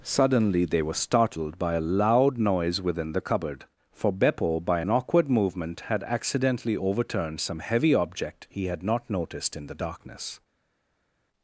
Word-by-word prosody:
Suddenly 115 -10 +3
they 85 -1 +1
were 80 +1 -3
startled 90 -10 +1
by 85 -2 0
a 80 -1 -1
loud 115 +9 +4
noise 95 -4 +1
within 85 -3 -3
the - - -1
cupboard, - - -3 0.3
for 105 - 0
Beppo, 80 -3 +1
by 85 +1 0
an 85 +4 -3
awkward 130 +7 +3
movement, 95 -8 0
had 105 -3 -3
accidentally 120 -1 0
overturned 95 -6 -2
some 80 -2 -3
heavy 120 - +3
object 85 - -3
he 95 -2 -4
had 90 -1 -5
not 115 +4 -1
noticed 90 -5 -3
in 75 - -10
the - - -11
darkness. - - -8
95 Hz, 155 wpm, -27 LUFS, 85-115 Hz, 0.3 s, loud